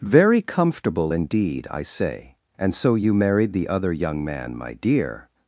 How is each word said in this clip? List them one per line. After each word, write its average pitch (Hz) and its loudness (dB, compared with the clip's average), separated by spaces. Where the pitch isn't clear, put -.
"Very 202 6
comfortable 87 -2
indeed, 82 -2
I 73 -8
say." - -6
"And 95 0
so 123 2
you 107 2
married 101 2
the 92 -2
other 92 -2
young 76 -4
man, 65 -8
my 60 -10
dear?" 76 -2